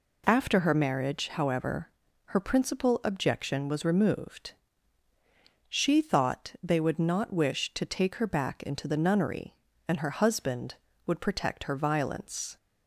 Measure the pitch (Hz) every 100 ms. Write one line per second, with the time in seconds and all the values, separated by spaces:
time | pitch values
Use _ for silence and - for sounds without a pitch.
0 | _ _ - 240 - 190 170 151 139 131
1 | 135 147 - - 143 127 - - 165 _
2 | _ _ _ 196 - 262 254 285 254 233
3 | 214 190 151 117 - 139 143 151 165 175
4 | 208 - - - - _ _ _ _ _
5 | _ _ _ _ _ _ _ - - 302
6 | 311 147 127 - - - 175 170 160 151
7 | 170 180 - 180 143 - - - 175 -
8 | 190 - 220 156 131 - - 143 143 151
9 | 165 208 127 - - _ _ _ - 165
10 | 151 - 220 220 135 123 127 - _ _
11 | - 170 - - - - - 139 151 151
12 | 131 - - - - - _ _